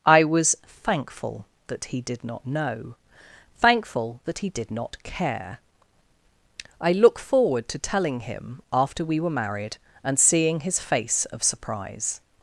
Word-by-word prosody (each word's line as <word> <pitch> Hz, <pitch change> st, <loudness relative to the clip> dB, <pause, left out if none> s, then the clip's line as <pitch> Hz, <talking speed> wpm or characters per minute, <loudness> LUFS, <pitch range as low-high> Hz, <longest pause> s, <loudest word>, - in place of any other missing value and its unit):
"I 160 Hz, +1 st, +10 dB
was 160 Hz, 0 st, +4 dB, 0.3 s
thankful -, -, -4 dB, 0.2 s
that -, -, -7 dB
he 130 Hz, -, -6 dB
did 120 Hz, -1 st, -8 dB
not 115 Hz, +3 st, -10 dB
know, 150 Hz, +4 st, -5 dB, 0.6 s
thankful 130 Hz, -, +2 dB
that 165 Hz, -, -6 dB
he 200 Hz, -, -4 dB
did 115 Hz, -12 st, -8 dB
not 115 Hz, +2 st, -7 dB
care. -, -, -5 dB, 1.2 s
I 170 Hz, +1 st, +3 dB
look 230 Hz, +6 st, +6 dB
forward 135 Hz, -, +2 dB
to -, -, -6 dB
telling 160 Hz, -11 st, -2 dB
him 120 Hz, +2 st, -11 dB
after 135 Hz, +6 st, 0 dB
we 160 Hz, -1 st, -1 dB
were 175 Hz, +2 st, -1 dB
married, 105 Hz, -6 st, -5 dB, 0.3 s
and 135 Hz, 0 st, -2 dB
seeing 160 Hz, +2 st, +6 dB
his 185 Hz, +2 st, 0 dB
face -, -, +1 dB
of -, -, -13 dB
surprise. -, -, -2 dB
150 Hz, 145 wpm, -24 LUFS, 120-170 Hz, 1.2 s, I